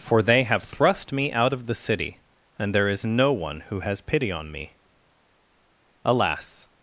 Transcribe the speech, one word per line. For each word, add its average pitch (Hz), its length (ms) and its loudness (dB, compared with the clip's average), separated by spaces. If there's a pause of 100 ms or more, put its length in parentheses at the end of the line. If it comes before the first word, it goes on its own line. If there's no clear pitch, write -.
For 113 220 4
they 120 200 6
have 107 200 0
thrust - 500 0
me 139 180 -4
out 120 220 2
of 123 140 -8
the 117 80 -2
city, - 420 -4 (400)
and 101 160 -2
there 101 160 4
is 101 160 -2
no 123 260 2
one 80 380 -4
who 98 120 -4
has 101 200 -4
pity 143 300 -2
on 78 200 -8
me.' 73 240 -14 (1300)
'Alas! 107 640 0 (160)